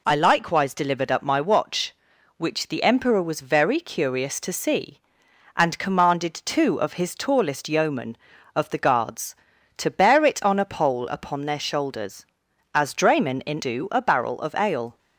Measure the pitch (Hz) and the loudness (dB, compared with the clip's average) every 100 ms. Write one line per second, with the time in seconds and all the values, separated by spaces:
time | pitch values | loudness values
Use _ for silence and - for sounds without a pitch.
0 | - 147 170 285 - 160 143 - 143 131 | 0 2 4 2 2 0 0 -2 -4 -2
1 | 135 131 143 135 165 196 - - - _ | 0 0 0 0 2 2 2 -6 -6 _
2 | _ _ _ _ 170 - - 156 202 247 | _ _ _ _ -6 -4 -6 0 2 2
3 | 247 208 165 151 131 151 156 311 - - | 2 0 0 -6 0 2 4 0 -4 -2
4 | 139 127 135 - - 175 - 285 - 143 | -2 -2 -4 -6 -6 -4 -2 -2 -4 _
5 | _ _ _ _ _ - 170 - 196 185 | _ _ _ _ _ 0 0 0 -2 2
6 | 175 175 170 - - - 294 143 151 - | 4 2 -4 -8 -6 0 0 0 -2 -4
7 | 175 - - 269 160 131 - 156 156 135 | -6 -4 0 0 0 -4 -2 0 0 -2
8 | 117 117 _ - _ 151 156 151 151 123 | -8 -12 _ -20 _ -4 -4 0 2 2
9 | 110 113 - - _ _ _ - 156 - | 0 -8 -14 -14 _ _ _ -6 -6 4
10 | 196 285 302 - 202 196 196 - 147 123 | 6 6 4 2 0 0 -2 0 0 0
11 | 123 139 - 143 147 147 - 151 139 113 | -4 -8 -8 -6 -4 -6 -4 -4 -4 -6
12 | 101 - _ _ _ _ _ 151 147 - | -10 -12 _ _ _ _ _ 0 0 2
13 | 196 311 156 131 - 151 139 117 185 247 | 4 4 2 -4 -6 -6 -4 -6 -4 -2
14 | 247 139 117 123 156 - 208 143 117 _ | 0 0 0 -6 -6 -2 -2 -2 -6 _
15 | _ | _